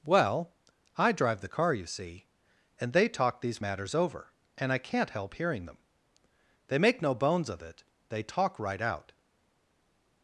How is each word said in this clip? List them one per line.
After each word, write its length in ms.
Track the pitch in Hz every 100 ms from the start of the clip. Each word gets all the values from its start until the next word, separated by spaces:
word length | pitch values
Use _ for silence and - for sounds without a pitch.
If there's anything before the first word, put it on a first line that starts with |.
"Well, 500 | 147 185 110 127 170 _ _ _ _
I 160 | - 208
drive 300 | 202 123 107
the 140 | 95
car, 180 | - 170
you 100 | 120
see, 400 | 82 - 90 87 _ _ _ _ _ _
and 120 | 123
they 160 | 165 226
talk 340 | - 123 -
these 220 | 123 113
matters 340 | 101 98 98
over, 380 | 151 175 78 - _ _ -
and 140 | 131
I 80 | 131
can't 320 | - 247 -
help 240 | 107 98
hearing 320 | - 170 123
them. 140 | 85 - _ _ _ _ _ _ _ _ _
They 120 | 135
make 220 | 214 254
no 140 | 151
bones 340 | 123 139 175 156
of 140 | -
it, 200 | 82 - _ _ _
they 140 | 110
talk 360 | 110 - 190 -
right 220 | 101 98
out. 320 | 113 78 - _ _ _ _ _ _ _ _ _ _ _